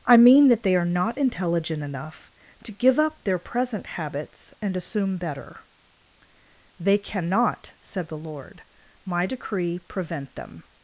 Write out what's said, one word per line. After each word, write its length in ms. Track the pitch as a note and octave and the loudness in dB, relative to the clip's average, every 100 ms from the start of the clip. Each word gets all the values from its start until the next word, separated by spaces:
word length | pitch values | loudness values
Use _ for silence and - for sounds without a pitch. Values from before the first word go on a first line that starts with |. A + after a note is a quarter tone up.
I 120 | - A#3 | 6 8
mean 300 | A#3+ C4+ C#4+ | 10 8 6
that 160 | A3 | 4
they 120 | G3 | 2
are 100 | F#3 | 2
not 320 | F3 F3 G3 - | 2 0 -2 0
intelligent 680 | C4 - F3 E3+ D#3+ D3+ | -2 0 0 0 -2 -6
enough 480 | C#3+ C#3 D#3 - - _ - _ | -4 -8 -10 -14 -20 _ -20 _
to 80 | - | -16
give 280 | G3+ B3+ B3+ | 2 2 4
up 240 | D#4 - | 0 -2
their 160 | - F3+ | -4 -4
present 480 | - A#3+ B3+ G3+ - | -4 -4 -4 -6 -8
habits 680 | - D#3 D3+ C#3+ - - - | -8 -6 -6 -10 -16 -20 -8
and 140 | G#3 | -4
assume 420 | F3+ - G#3+ G3 F#3 | -4 -4 -4 -2 -4
better." 440 | E3+ C#3 - - _ _ _ _ _ _ _ _ _ _ _ _ | -6 -8 -12 -18 _ _ _ _ _ _ _ _ _ _ _ _
"They 180 | F3 G3+ | 0 0
cannot," 760 | - F#3+ E3+ F#3+ A3+ C3 - _ | 0 -6 -2 0 0 -2 -16 _
said 280 | - F#3+ D#3+ | -10 -8 -6
the 80 | D3+ | -8
Lord; 460 | D#3+ D3+ - F3+ - _ _ _ | -8 -10 -12 -18 -20 _ _ _
"my 200 | F#3+ F3 | -6 -4
decree 560 | F#3 B3+ - G3 F3 F3 _ | -4 -6 -4 -2 -2 -4 _
prevent 480 | G3 E3 D#3+ C#3 - | -8 -6 -6 -8 -10
them." 280 | B2 E3 - _ | -12 -14 -20 _